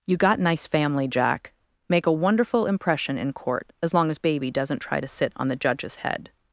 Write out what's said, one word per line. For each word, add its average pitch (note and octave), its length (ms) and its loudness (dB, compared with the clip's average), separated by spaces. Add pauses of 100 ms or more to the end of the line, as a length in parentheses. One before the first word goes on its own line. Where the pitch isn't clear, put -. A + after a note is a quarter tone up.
"You F#3 100 2
got F#3+ 220 4
nice E3+ 280 0
family, D3 400 2
Jack. B2 460 0 (340)
Make F3 180 2
a E3+ 60 4
wonderful G#3+ 560 2
impression D#3+ 500 0
in C3+ 160 -4
court - 380 -6 (120)
as E3 100 -2
long E3 160 4
as D#3 80 -4
Baby C#3 360 0
doesn't C3+ 280 -2
try C#3+ 220 -4
to C#3 60 -8
sit - 300 -4
on C3 120 -2
the B2+ 60 -2
judge's - 420 -4
head. - 340 -6 (220)